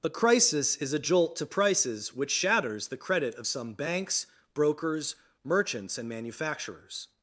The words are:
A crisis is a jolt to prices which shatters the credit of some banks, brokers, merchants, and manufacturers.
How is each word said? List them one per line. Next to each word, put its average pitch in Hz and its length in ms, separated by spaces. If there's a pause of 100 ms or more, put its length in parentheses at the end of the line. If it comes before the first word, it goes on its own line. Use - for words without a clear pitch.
A 160 60
crisis 220 680
is 135 160
a 151 60
jolt 165 360
to 151 100
prices 143 680
which 131 160
shatters 160 560
the 135 100
credit 143 380
of 120 120
some 117 280
banks, 170 540 (280)
brokers, 151 640 (260)
merchants, 135 560
and 117 100
manufacturers. 117 1000 (140)